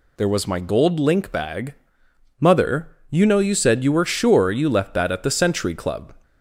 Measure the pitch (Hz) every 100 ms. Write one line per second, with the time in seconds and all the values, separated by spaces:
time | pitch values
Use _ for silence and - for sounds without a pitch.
0 | _ - 101 101 101 90 90 104 165 165
1 | 143 185 - 87 78 82 135 - _ _
2 | _ _ _ _ 160 165 87 143 165 _
3 | - 160 214 202 202 202 131 117 131 151
4 | 165 - 240 165 92 110 151 107 98 90
5 | 90 92 135 - - - 90 82 - 64
6 | - - _ _